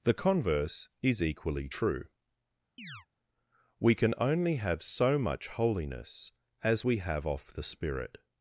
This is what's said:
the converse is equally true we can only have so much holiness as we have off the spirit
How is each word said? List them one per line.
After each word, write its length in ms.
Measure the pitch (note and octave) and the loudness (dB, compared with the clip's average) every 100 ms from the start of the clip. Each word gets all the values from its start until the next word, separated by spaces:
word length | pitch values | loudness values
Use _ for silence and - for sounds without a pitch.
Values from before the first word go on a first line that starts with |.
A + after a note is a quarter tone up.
the 120 | - | 2
converse 720 | A2+ F#3 F#3+ G2+ D2 D2+ - - _ | 2 2 2 2 2 0 -4 -8 _
is 180 | C3 A2 | 0 2
equally 480 | D#2+ D2+ D#2+ C#2+ C#2+ | 0 0 -4 -4 -4
true 380 | - G#2+ C2+ - _ _ _ _ _ _ - C6+ C6+ A#5+ _ _ _ _ _ _ _ | -2 0 -2 -6 _ _ _ _ _ _ -18 -16 -16 -20 _ _ _ _ _ _ _
we 160 | A2+ | 4
can 180 | A2+ A2+ - | 6 2 2
only 380 | B2 E3 F3 D3 | 0 2 0 -2
have 260 | G#2 D#2+ | -2 -2
so 340 | - - B2 C#3+ | -2 2 2 2
much 300 | G#2 C2+ - | 0 -4 -8
holiness 840 | - A#2 G2 D2 B1 A#1 - - _ _ _ | 0 0 0 -4 -8 -10 -10 -10 _ _ _
as 220 | A2 A2+ | 0 0
we 140 | B2 A#2 | 2 0
have 280 | F2+ D2+ D2+ | 0 -2 -2
off 280 | C#2+ - | -4 -6
the 100 | - | -8
spirit 540 | - - D#2+ C2+ A#1+ - _ _ | -8 -4 -4 -4 -6 -12 _ _